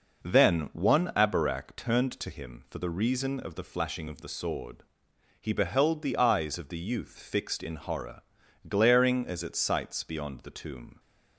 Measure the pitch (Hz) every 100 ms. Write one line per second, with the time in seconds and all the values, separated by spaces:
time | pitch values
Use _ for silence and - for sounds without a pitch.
0 | _ _ 92 120 127 82 73 - 95 147
1 | 180 - 107 90 73 65 - - 123 120
2 | 131 - - 78 65 58 - 82 87 85
3 | 117 127 135 139 85 82 - 87 80 -
4 | 78 69 76 - 85 73 62 60 _ _
5 | _ _ _ _ 110 104 87 117 156 160
6 | 135 82 120 98 78 78 73 85 90 120
7 | 73 - - 104 - - - 78 - 78
8 | 58 58 _ _ _ _ 85 101 113 123
9 | 127 127 120 85 82 - - 82 67 -
10 | - 78 73 65 - - 76 65 57 -
11 | _ _ _